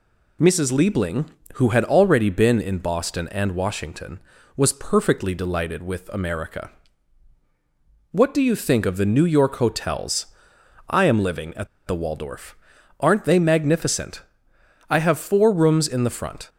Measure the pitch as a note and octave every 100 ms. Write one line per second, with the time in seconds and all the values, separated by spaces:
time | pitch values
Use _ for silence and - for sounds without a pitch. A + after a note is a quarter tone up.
0 | _ _ _ _ D#3+ F3+ C3+ C3 F#3+ G#3
1 | F2 G#2+ D#3 _ - - A#2+ A#2 A2 D3
2 | G3 C3+ G#2+ F2 A2+ A#2 F2 F#2 F2 E2+
3 | - - E2+ G2+ G2+ F2+ F#2+ - D#2 -
4 | - G2 _ _ _ - C#3 - - G#3
5 | - C#3+ G2 F2 F2+ F2 E2+ E2 F2+ F2+
6 | - G2+ F2+ E2 E2 - - _ _ _
7 | _ _ _ _ _ _ _ _ _ _
8 | _ F3 C#4+ D4 C4 G#3 - B2 G2 F#2
9 | G2+ A#2+ F3 D3 C3+ - A#2 - - C#2
10 | - - - _ _ _ _ - - F3+
11 | F#3 A2+ F#2+ D#2+ D#2+ - G#2 _ - F2+
12 | D#2+ D#2 D2 - - - _ _ _ _
13 | D3 G#3 D3 F3+ D#3+ D#3+ D3 E3 - -
14 | C#2 - _ _ _ _ _ _ _ D#3
15 | E3 D3+ - G3+ A3 F#3 D#3+ D#3 D3+ B2+
16 | A#2+ - D2 - -